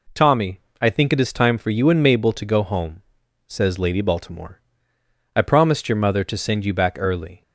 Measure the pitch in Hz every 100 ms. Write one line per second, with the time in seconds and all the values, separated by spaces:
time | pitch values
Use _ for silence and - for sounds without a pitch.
0 | - - 151 123 95 92 _ _ 117 -
1 | 147 139 131 - 120 117 110 110 143 165
2 | 143 120 113 110 107 107 98 95 82 82
3 | _ _ _ _ _ - 98 90 90 92
4 | 101 85 - 85 82 - _ _ _ _
5 | _ _ _ - - 147 165 151 - 107
6 | 104 98 95 104 - 107 101 92 90 -
7 | 95 90 80 90 _